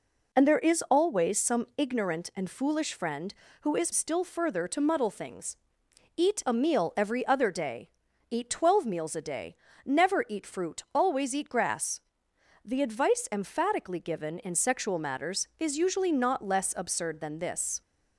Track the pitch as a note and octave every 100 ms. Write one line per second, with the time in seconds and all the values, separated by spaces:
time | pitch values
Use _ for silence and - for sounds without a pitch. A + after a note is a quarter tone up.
0 | _ _ _ - C#4 D4+ D#4+ E4 - C#4
1 | E4+ G3+ E3+ G#3 - A#3+ - - C#4 B3
2 | F#3+ E3 F3 - F#3 - C#4 D#4 D4+ -
3 | E3+ C#3+ F3+ - - - D4+ D4+ E4+ -
4 | - E4+ F4 - E4 F3+ F3+ D4 D4 D#4+
5 | A3+ - C#3+ F#2+ - - _ _ _ _
6 | _ - F4+ G4+ - A#3 D4+ C4 E3 -
7 | G3+ A#3+ A3+ C4 A3+ F3 D3 A#2+ - _
8 | _ _ _ A#3 A#3+ - E4 G4+ B3+ F3
9 | D#3+ E3 D3+ B2+ E2 - _ - - C#4+
10 | F#4 F#4 - G3+ - - E3+ - - C#4
11 | E4 C4+ C#4 C#4 - B3 F3+ G#2+ - -
12 | _ _ _ _ _ _ - B3+ C#4 G#3+
13 | D#4 A#4+ - G#3 F#3 - F4+ G4+ - F3
14 | - D#3 D3+ E3+ F3+ E3+ - C4 G#3+ F3
15 | D3+ C3 D#3 G3+ - _ D#4+ C#4+ F#4 F#4+
16 | F#4+ C#4+ B3 C4 G3+ F#3+ F#3+ - F3+ -
17 | E3+ D#3 D3+ D#3 E3+ F#2 - - _ _
18 | _